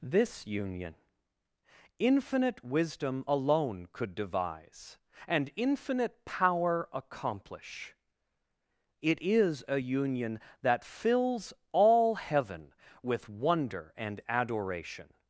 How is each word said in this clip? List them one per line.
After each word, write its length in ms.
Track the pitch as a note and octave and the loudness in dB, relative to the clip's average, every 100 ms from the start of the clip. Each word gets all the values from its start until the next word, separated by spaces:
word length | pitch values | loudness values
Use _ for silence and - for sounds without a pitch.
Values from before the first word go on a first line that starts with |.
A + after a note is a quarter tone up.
This 440 | B2 F3+ A#3 - - | 2 2 2 -2 -4
union 480 | G#2 G2+ F#2 F2 - _ _ _ _ _ _ _ - _ _ | -4 -2 -6 -8 -10 _ _ _ _ _ _ _ -20 _ _
infinite 640 | A#3 C4+ - C4 B3+ - | 2 2 2 0 0 -2
wisdom 600 | B2 C#3+ E3 - C#3 C3 - | -2 0 0 -2 -4 -2 0
alone 600 | C#3+ C3+ D#3 C#3+ F#2 F2 | 0 4 2 2 -4 -10
could 240 | - A2 | -6 -6
devise, 840 | F2 G2+ F#2 F2 D#2+ D#2+ - - - _ - - | -4 -2 0 -2 -6 -16 -20 -20 -20 _ -20 -2
and 240 | E3 C#3+ | -2 -2
infinite 680 | - B3+ C#4 - B3+ A#3 _ | -2 -2 -2 -2 -2 -2 _
power 640 | - - F#3 F3 F3 E3+ - | -12 2 2 4 2 0 -2
accomplish; 1000 | C3+ - - C3 G2+ - F2 - - - _ _ _ _ _ _ _ _ _ _ _ | -10 -10 -6 -4 -4 -10 -14 -14 -14 -16 _ _ _ _ _ _ _ _ _ _ _
it 180 | D#3 D#3+ | 0 0
is 460 | E3+ A3+ F#3+ C#3 - | 2 4 2 0 -4
a 120 | C#3 | -4
union 640 | B2+ C3 C#3 B2+ A#2 A2 - - | 0 0 0 -2 -4 -6 -12 -2
that 240 | C3 A#2+ | 0 0
fills 720 | - - A3+ B3 B3+ A#3+ - - _ | -2 -4 2 2 2 -2 -8 -18 _
all 440 | E3+ G#3 A#3 A3+ G#3 | 6 8 8 4 0
heaven 580 | - D3 A#2 E2+ D2 _ - - | 2 0 2 -10 -12 _ -20 -8
with 280 | B2 A#2+ - | -2 -2 -2
wonder 640 | G#2 C#3+ E3+ C3 F#2+ D#2 - | -2 2 2 0 -6 -10 -8
and 240 | G#2+ G2+ - | -6 -6 -2
adoration. 880 | A#2+ A#2 A2+ F#2+ F2 D#2+ - D#2 _ | 0 0 -2 -2 -4 -8 -14 -18 _